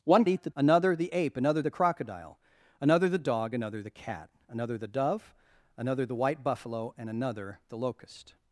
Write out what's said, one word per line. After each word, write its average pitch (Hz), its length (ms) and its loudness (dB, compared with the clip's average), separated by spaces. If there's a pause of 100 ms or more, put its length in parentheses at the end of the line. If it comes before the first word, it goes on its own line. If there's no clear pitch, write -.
One 202 260 6
eat 185 140 0
the 143 140 -6
another 170 400 6
the 165 160 -4
ape, 170 240 -2
another 151 260 0
the 147 80 -2
crocodile, 107 680 -4 (420)
another 170 260 4
the 180 120 0
dog, 113 340 -2
another 110 300 -4
the 104 80 -12
cat, - 400 -10 (180)
another 117 300 -6
the 110 80 -8
dove, 135 480 -2 (420)
another 127 300 -2
the 123 80 -6
white 135 280 0
buffalo, 117 540 -4
and 113 120 -10
another 110 600 -6
the 117 80 -12
locust. - 580 -10 (160)